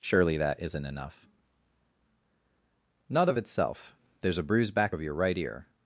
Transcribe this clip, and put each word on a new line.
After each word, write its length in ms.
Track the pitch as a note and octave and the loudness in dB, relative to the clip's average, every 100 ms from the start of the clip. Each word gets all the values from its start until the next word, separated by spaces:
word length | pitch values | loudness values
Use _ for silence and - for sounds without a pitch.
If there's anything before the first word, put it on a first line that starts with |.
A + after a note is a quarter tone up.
"Surely 320 | - F#2+ E2+ | 4 4 4
that 240 | D#2 D2 C#2+ | 2 0 0
isn't 280 | E2+ D#2+ C#2 | -4 -6 -6
enough?" 400 | C#2 C#2 - _ _ _ _ _ _ _ _ _ _ _ _ _ _ _ _ _ _ _ | -8 -10 -14 _ _ _ _ _ _ _ _ _ _ _ _ _ _ _ _ _ _ _
"Not 220 | C#3 F3 | 2 2
of 80 | |
itself. 600 | A#2+ - - C#2 - - _ _ _ | 0 -2 0 -2 -2 -18 _ _ _
There's 160 | F#2+ E2+ | -2 -2
a 60 | |
bruise 280 | D2+ A2+ A2 | 0 2 2
back 240 | G#2 G#2 | 0 0
of 80 | D#2+ | -2
your 140 | D#2 | -6
right 200 | D2 F#2 | 0 0
ear." 300 | F2+ C#2 A1+ - _ | 0 -4 -8 -16 _